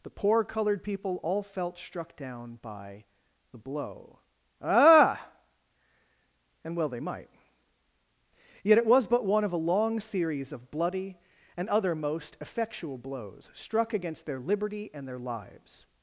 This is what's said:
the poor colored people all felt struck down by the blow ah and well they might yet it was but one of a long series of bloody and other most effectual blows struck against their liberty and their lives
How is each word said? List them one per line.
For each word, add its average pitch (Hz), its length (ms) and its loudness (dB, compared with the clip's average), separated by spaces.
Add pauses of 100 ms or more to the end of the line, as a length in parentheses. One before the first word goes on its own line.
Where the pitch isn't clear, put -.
the 147 60 -12
poor 214 340 2
colored 208 400 0
people 190 400 -4
all 190 200 0
felt 175 340 -6
struck - 380 -10
down 120 400 -10
by 104 500 -12 (460)
the 127 60 -16
blow 117 640 -8 (420)
ah 226 680 6 (1300)
and 165 140 -6
well 156 120 0
they 120 100 -6
might 127 300 -8 (1300)
yet 214 140 8
it 233 80 4
was 233 220 6
but 233 180 2
one 208 180 4
of 185 100 -2
a 175 40 0
long 208 420 2
series 160 540 -4
of 123 200 -12
bloody 185 460 -2 (400)
and 180 120 -4
other 190 260 2
most 156 460 -4
effectual 170 560 -6
blows 123 560 -10
struck 220 400 -2
against 175 320 -4
their 135 140 -4
liberty 208 540 -4
and 139 140 -10
their 127 120 -8
lives - 680 -10 (160)